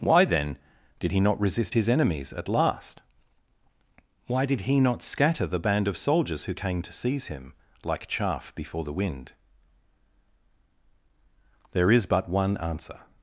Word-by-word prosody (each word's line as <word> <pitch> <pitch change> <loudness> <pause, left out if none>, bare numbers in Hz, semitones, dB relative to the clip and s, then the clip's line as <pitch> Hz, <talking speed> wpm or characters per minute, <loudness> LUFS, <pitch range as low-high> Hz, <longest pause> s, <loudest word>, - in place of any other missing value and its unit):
Why, - - +7
then, 75 -2 -1 0.4
did 85 - -2
He 95 - +2
not 105 +1 +3
resist 105 +1 0
His 115 -1 +2
enemies 80 - +2
at - - -8
last? - - 0 1.3
Why 130 +2 +1
did 135 -5 -1
He 135 +7 +2
not 125 -3 +2
scatter 155 +4 +2
the 90 - -2
band 100 +2 +1
of 95 - -3
soldiers 145 - +1
who 95 - -3
came 90 -1 -3
to - - -11
seize 130 +2 0
Him, 65 -3 -11 0.3
like - - -4
chaff - - -3
before 80 -1 -6
the 75 - -6
wind? 80 -9 -5 2.4
There 90 +3 +4
is 120 -3 +6
but 90 0 0
one 95 +2 +1
answer. 80 -1 -6
95 Hz, 155 wpm, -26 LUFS, 85-120 Hz, 2.4 s, Why